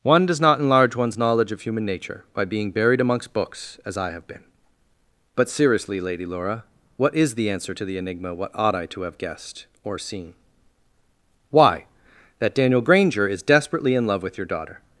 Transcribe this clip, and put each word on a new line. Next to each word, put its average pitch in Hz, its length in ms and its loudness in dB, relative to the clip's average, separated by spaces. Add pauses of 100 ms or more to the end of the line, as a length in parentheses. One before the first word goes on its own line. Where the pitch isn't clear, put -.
"One 165 220 6
does 165 160 -2
not 151 180 4
enlarge 131 360 4
one's 117 220 -2
knowledge 117 340 2
of 104 100 -8
human 110 240 -4
nature 98 480 -8
by 104 120 -2
being 104 260 -4
buried 120 300 2
amongst 123 320 -2
books - 520 -6
as 95 120 -8
I 92 140 -4
have 82 160 -14
been. - 160 -16 (920)
But 123 140 0
seriously, 107 520 0
Lady 90 240 -6
Laura, 90 380 -6 (340)
what 139 160 0
is 151 220 2
the 107 160 0
answer 95 240 -6
to 104 100 -8
the 95 120 -6
enigma 92 360 -8
what 90 220 -8
ought 107 200 2
I 85 120 -6
to 92 160 -10
have 87 160 -8
guessed, - 480 -10 (160)
or 101 160 -8
seen?" 85 340 -12 (1160)
"Why, 123 340 6 (540)
that 110 160 -2
Daniel 127 260 4
Granger 151 460 4
is 98 160 -4
desperately 147 500 2
in 120 140 0
love 98 160 0
with 92 160 -8
your 92 80 -6
daughter." 82 340 -8 (180)